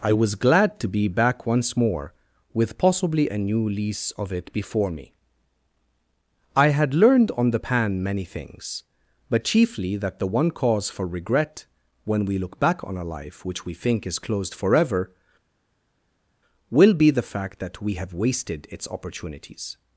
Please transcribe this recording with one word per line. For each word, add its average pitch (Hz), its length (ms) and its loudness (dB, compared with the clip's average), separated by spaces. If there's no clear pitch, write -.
I 107 100 4
was 107 200 2
glad 160 460 2
to 113 80 -2
be 104 200 0
back 113 380 0
once 120 320 0
more 87 380 0
with 113 240 0
possibly 170 500 2
a 104 80 -4
new 107 320 0
lease 104 480 -4
of 95 160 -6
it 90 180 -8
before 104 380 -2
me. 73 240 -10
I 143 140 6
had 143 260 0
learned 233 420 6
on 123 140 2
the 117 80 -2
pan 110 440 0
many 98 220 -2
things, - 600 -12
but 113 140 0
chiefly 107 540 2
that 98 240 -4
the 98 60 0
one 135 260 0
cause 110 360 0
for - 160 -6
regret, 101 600 -4
when 104 220 0
we 98 120 -2
look 92 220 -8
back 180 240 0
on 95 120 -8
a 87 60 -6
life 76 420 -10
which 92 200 -6
we 87 100 -6
think 117 320 -2
is 90 140 -6
closed 101 340 -6
forever, 107 560 0
will 196 220 8
be 151 180 6
the 127 180 -2
fact 98 300 -6
that 92 220 -8
we 104 140 -2
have 92 180 -8
wasted 87 580 -4
its - 160 -12
opportunities. - 880 -12